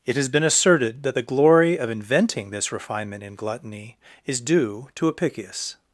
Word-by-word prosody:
It - - -2
has 140 -2 0
been 150 +4 +2
asserted 145 - +4
that 135 -1 -3
the - - -1
glory 160 +7 +5
of 120 - -5
inventing 110 - -1
this 105 -1 -4
refinement 105 -1 -8
in 100 0 -15
gluttony 110 0 -11 0.3
is 135 -3 -3
due 120 -4 -1
to 165 - 0
Apicius. 160 -1 -5
125 Hz, 170 wpm, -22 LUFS, 105-155 Hz, 0.3 s, glory